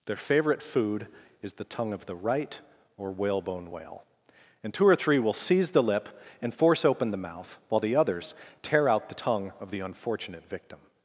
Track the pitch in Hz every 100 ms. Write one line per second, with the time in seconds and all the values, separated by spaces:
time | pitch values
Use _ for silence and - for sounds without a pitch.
0 | - 101 - 147 151 135 - 131 107 104
1 | 110 - - _ 101 - 101 - 113 98
2 | - 87 104 135 151 - - _ _ -
3 | 98 95 101 98 92 90 87 87 80 -
4 | _ _ _ _ _ _ 110 - 196 175
5 | - 143 110 - - 185 180 147 117 101
6 | - - - - 120 - 165 160 151 127
7 | 117 101 90 85 90 - _ 110 107 131
8 | 151 87 - - - - - 151 139 107
9 | - - - 107 98 - 95 98 95 90
10 | 120 107 - 85 - 92 _ 76 _ _